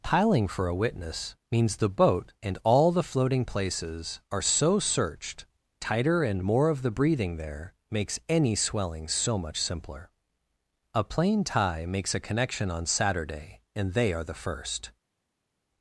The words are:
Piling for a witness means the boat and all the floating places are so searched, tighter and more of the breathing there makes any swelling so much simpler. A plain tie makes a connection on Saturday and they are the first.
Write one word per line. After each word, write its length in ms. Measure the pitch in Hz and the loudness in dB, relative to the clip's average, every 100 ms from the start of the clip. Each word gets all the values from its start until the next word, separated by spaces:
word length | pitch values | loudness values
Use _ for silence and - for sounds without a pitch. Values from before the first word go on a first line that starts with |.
Piling 460 | - 165 220 160 98 | 2 2 4 4 2
for 200 | - 90 | 0 -2
a 80 | |
witness 600 | 87 113 - 82 - - - _ | 0 -2 -2 -10 -8 -10 -14 _
means 260 | 117 113 - | 2 2 2
the 120 | 107 | -2
boat 440 | 98 180 90 - _ | 4 4 4 -4 _
and 160 | 98 95 | -8 0
all 280 | 113 127 165 | 4 6 6
the 120 | 175 | 2
floating 420 | 165 135 127 131 | -2 0 2 0
places 760 | 117 104 95 - 82 82 82 - _ | 0 -2 -2 -4 -6 -8 -10 -12 _
are 100 | 98 | -2
so 380 | - - 151 202 | 0 2 4 2
searched, 680 | - - 90 - - - - _ _ _ | 2 0 0 -4 -12 -14 -20 _ _ _
tighter 440 | - 110 139 170 | -2 0 2 2
and 200 | 131 95 | 2 0
more 280 | 92 117 156 | 2 4 4
of 140 | 143 | 2
the 80 | 123 | -2
breathing 460 | 104 147 151 92 80 | 2 2 2 0 -4
there 360 | 78 73 90 _ _ | -8 -10 -12 _ _
makes 280 | 104 98 - - | -4 -4 -6 -2
any 260 | 165 135 | 2 2
swelling 540 | 104 - 110 90 80 80 | 2 -2 -2 -4 -6 -4
so 280 | - - 107 | -2 0 -2
much 220 | 80 - | -2 -6
simpler. 520 | - 87 - 71 85 _ _ _ _ _ _ _ _ | -4 -6 -8 -14 -16 _ _ _ _ _ _ _ _
A 80 | 110 | -2
plain 420 | 104 - 185 214 | 0 0 2 2
tie 400 | 175 120 98 82 | 2 2 0 0
makes 300 | 85 98 - | -4 -2 -2
a 60 | 98 | -4
connection 500 | - 107 127 - 98 | -2 -2 -2 -2 -2
on 140 | 82 | -2
Saturday 760 | 85 - 104 87 78 78 80 - _ | -2 0 0 0 -4 -8 -12 -20 _
and 180 | 107 98 | -4 -2
they 200 | 101 113 | 2 0
are 120 | 82 | 0
the 100 | 82 | -6
first. 560 | 78 98 71 - - - _ _ _ _ _ _ _ _ _ | -6 -6 -6 -8 -10 -12 _ _ _ _ _ _ _ _ _